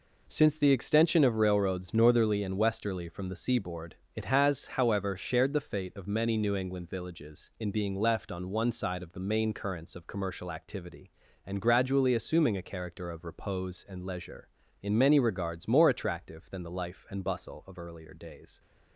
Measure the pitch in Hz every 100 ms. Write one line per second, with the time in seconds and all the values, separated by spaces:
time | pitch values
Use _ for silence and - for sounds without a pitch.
0 | _ _ - - 151 - 147 131 - 151
1 | 165 170 135 110 107 104 98 92 92 110
2 | 117 120 110 104 95 95 110 - 104 92
3 | 85 - 95 90 - 123 92 85 85 -
4 | _ - 98 135 143 143 - - 123 104
5 | 101 95 - 123 135 143 - 104 92 -
6 | 92 107 113 110 104 101 92 90 87 92
7 | 90 85 76 76 - _ 107 107 101 95
8 | 113 113 - 90 90 107 120 - 98 90
9 | 85 92 98 110 110 101 101 87 85 87
10 | - 101 95 - 90 80 - 101 87 -
11 | - _ _ _ - 98 110 120 131 135
12 | 131 120 - 165 139 98 - 92 90 -
13 | 87 85 85 - 104 95 92 92 - 92
14 | 92 90 - 64 - _ _ _ 101 107
15 | 135 151 120 95 85 85 - 127 165 123
16 | 104 85 - 80 - 92 85 90 87 -
17 | - 101 95 90 - 73 - 92 85 85
18 | 80 82 82 71 80 - _ _ _